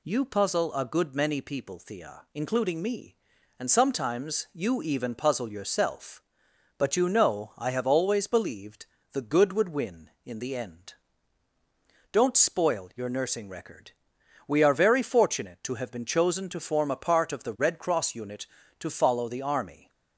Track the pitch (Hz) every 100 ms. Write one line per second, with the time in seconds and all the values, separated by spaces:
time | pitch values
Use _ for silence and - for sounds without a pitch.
0 | 147 226 277 202 196 170 165 135 123 165
1 | 165 135 151 143 - 139 - 90 - 98
2 | 76 - _ 147 151 226 185 165 202 233
3 | 98 _ _ _ _ _ 127 - 277 -
4 | 131 120 151 - - 160 202 254 160 135
5 | 120 117 151 135 117 104 98 - 170 67
6 | - - _ _ _ _ _ _ 139 -
7 | 180 214 170 104 104 - 123 131 123 151
8 | 190 208 196 233 190 104 101 - - _
9 | _ 139 110 156 196 190 190 147 110 82
10 | 80 _ - 110 127 127 107 82 - -
11 | _ _ _ _ _ _ _ _ _ _
12 | _ 202 254 - - - 160 107 92 -
13 | 123 127 127 120 101 90 - - - _
14 | _ _ _ _ - 147 147 135 196 262
15 | - 247 202 - 101 90 - 110 127 123
16 | 113 165 175 175 190 175 - 151 147 127
17 | - 165 160 135 123 104 147 165 - 165
18 | - 117 104 104 - _ _ _ 165 -
19 | 143 123 120 123 135 143 92 73 _ _
20 | _